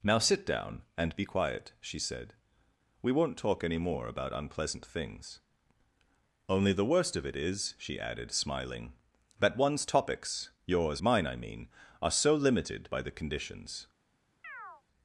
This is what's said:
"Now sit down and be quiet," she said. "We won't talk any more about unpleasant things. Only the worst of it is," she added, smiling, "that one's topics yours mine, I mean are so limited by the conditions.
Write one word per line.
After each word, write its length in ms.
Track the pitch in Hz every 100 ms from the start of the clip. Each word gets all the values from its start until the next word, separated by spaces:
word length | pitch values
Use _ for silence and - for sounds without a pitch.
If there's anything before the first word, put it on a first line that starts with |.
"Now 140 | 104 110
sit 300 | - - -
down 340 | 62 50 55 - -
and 180 | 82
be 100 | 90
quiet," 480 | 98 95 78 53 - _
she 200 | - 78
said. 340 | - 62 - - _ _ _ _ _ _
"We 80 | 120
won't 260 | 135 165 117
talk 260 | 107 92
any 140 | 85 82
more 300 | 87 73 58
about 260 | 65 65
unpleasant 500 | 58 73 - 78 -
things. 580 | - 85 64 50 - - _ _ _ _ _ _ _ _ _ _ -
Only 240 | 95 101
the 160 | 95 107
worst 260 | 175 165
of 100 | 90
it 100 | 69
is," 400 | 69 82 101 - -
she 220 | - 71
added, 320 | 57 58 58
smiling, 600 | - - 67 64 60 58 - _ _ _ _
"that 180 | 101 113
one's 280 | 139 147
topics 640 | - 139 - 65 - - - _
yours 360 | - 87 80 73
mine, 260 | 104 117 73
I 100 | 60
mean 340 | 57 55 57 - - -
are 80 | -
so 240 | - 147
limited 560 | 151 139 110 - 53 -
by 140 | 65
the 80 | 65
conditions. 760 | - 76 73 - 50 50 - - _ _ _ _ _ - - 381 311 _ _